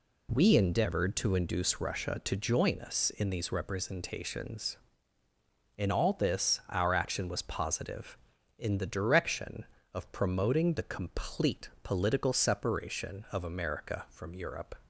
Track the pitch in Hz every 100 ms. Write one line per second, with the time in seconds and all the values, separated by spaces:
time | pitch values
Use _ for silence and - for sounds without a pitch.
0 | _ _ - 113 202 147 92 87 104 82
1 | 92 - 104 92 85 87 90 - 82 -
2 | - - - 104 110 120 190 - - -
3 | - - 101 90 - 90 - 95 - 92
4 | - - - - - 110 - - _ _
5 | _ _ _ _ _ _ _ - 101 95
6 | 170 196 98 92 - - - 92 90 90
7 | - - 90 87 - - 80 - - -
8 | - - - _ _ _ 113 98 95 98
9 | 104 156 - - - - - - _ 95
10 | - - 95 92 104 147 170 160 - -
11 | 87 - - - 147 123 - - - 95
12 | 101 131 127 - - 104 120 98 - -
13 | 85 98 - 98 87 90 85 73 - -
14 | - - 87 90 82 - - -